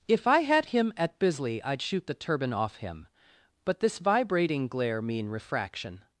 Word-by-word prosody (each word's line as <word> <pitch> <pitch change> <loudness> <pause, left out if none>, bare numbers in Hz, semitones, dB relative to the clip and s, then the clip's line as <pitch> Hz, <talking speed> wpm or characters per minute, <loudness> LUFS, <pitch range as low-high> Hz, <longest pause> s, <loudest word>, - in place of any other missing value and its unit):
If 225 +1 +3
I 295 +6 +8
had 305 0 +4
him 230 -3 +1
at 165 0 -2
Bisley 140 - 0
I'd 135 0 -3
shoot 190 -3 -3
the 150 - -3
turban 140 -5 -2
off 110 -3 -2
him, 80 -2 -12 0.6
but 185 - -1
this 225 -1 +1
vibrating 175 - +2
glare 120 -3 -2
mean 115 -1 -4
refraction. 105 -3 -6
155 Hz, 175 wpm, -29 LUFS, -, 0.6 s, I